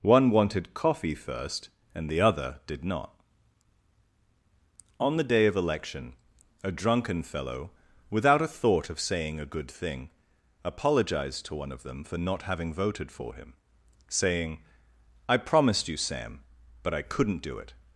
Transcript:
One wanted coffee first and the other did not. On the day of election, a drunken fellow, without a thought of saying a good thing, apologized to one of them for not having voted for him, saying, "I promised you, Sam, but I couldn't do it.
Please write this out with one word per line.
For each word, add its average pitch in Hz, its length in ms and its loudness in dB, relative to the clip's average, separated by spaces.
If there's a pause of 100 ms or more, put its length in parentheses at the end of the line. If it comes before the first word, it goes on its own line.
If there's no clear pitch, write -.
One 127 300 8
wanted 101 420 2
coffee 147 400 0
first - 560 -10 (240)
and 80 160 -6
the 80 120 2
other 71 340 2 (100)
did 71 180 -10
not. 87 300 -6 (1900)
On 147 200 2
the 151 80 0
day 113 200 6
of 101 120 4
election, 78 560 -4 (500)
a 95 80 -2
drunken 98 520 0
fellow, 67 480 -8 (400)
without 143 300 4
a 160 60 -2
thought 92 440 2
of 78 80 -8
saying 78 400 -2
a 76 60 -6
good 73 260 -8
thing, 67 380 -8 (540)
apologized 90 840 -2
to 78 80 -8
one 71 160 -8
of 64 120 -12
them 65 200 -10
for 85 140 -8
not 90 260 -4
having 85 300 -4
voted 92 380 -4
for 60 220 -10
him, - 220 -18 (520)
saying, 85 520 0 (680)
"I 123 100 2
promised 131 500 2
you, 80 100 -6
Sam, 58 460 -8 (400)
but 85 100 -2
I 73 80 -2
couldn't 98 400 -2
do 62 160 -8
it. - 160 -14 (220)